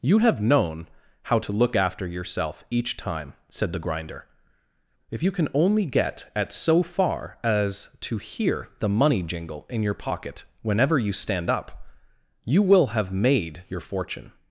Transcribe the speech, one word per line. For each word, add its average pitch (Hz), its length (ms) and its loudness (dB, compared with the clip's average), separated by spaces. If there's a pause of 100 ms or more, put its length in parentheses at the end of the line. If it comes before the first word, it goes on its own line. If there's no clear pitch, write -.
"You 156 180 4
have 208 220 2
known 95 460 2 (360)
how 120 160 2
to 107 120 -4
look 117 240 2
after 95 320 0
yourself 87 640 -6
each 120 260 -2
time," 78 360 -6 (160)
said - 220 -2
the 85 80 -4
grinder. 80 460 -6 (880)
"If 117 100 -6
you 180 100 0
can 170 220 -2
only 196 320 2
get 107 500 -2
at 104 160 -2
so 165 300 4
far 151 640 -2
as 104 580 0
to - 160 -4
hear 117 520 -4 (100)
the 107 100 0
money 113 320 4
jingle 82 480 -8
in 113 140 -2
your 104 100 0
pocket - 500 -6 (200)
whenever 117 340 2
you 104 160 0
stand 90 360 0
up, - 360 -4 (600)
you 160 180 4
will 185 240 6
have 101 240 -2
made 92 580 0
your 87 100 -6
fortune." - 520 -6 (180)